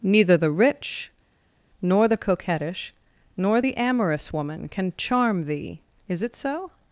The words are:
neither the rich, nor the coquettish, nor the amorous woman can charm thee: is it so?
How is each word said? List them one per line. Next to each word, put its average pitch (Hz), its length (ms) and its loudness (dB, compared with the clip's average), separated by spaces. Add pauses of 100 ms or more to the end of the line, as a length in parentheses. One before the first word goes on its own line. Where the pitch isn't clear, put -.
neither 190 360 6
the 156 140 2
rich, - 600 0 (720)
nor 196 260 4
the 220 100 2
coquettish, 170 720 -4 (460)
nor 208 240 2
the 254 160 0
amorous 233 580 0
woman 151 380 -6
can 185 260 -4
charm 226 480 0
thee: 147 340 -6 (280)
is 180 160 -4
it 240 120 -6
so? 320 360 -6 (200)